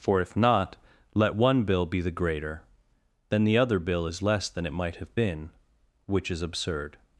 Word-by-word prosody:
For 100 -2 +3
if 90 0 -4
not, 110 -4 +3 0.4
let 105 -1 +3
one 125 +2 +4
bill 95 -2 +2
be 90 +3 -3
the 90 +1 -2
greater. 80 -3 -4 0.7
Then 105 0 +3
the 110 +1 +5
other 120 -6 +4
bill 85 -1 -2
is 85 +4 -7
less 105 0 +1
than 90 -5 -7
it 85 +1 -5
might 85 -1 -4
have - - -14
been 85 -9 -2 0.5
which 95 -2 -1
is 85 -2 -5
absurd. 80 -4 -4
95 Hz, 190 wpm, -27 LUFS, 85-105 Hz, 0.7 s, the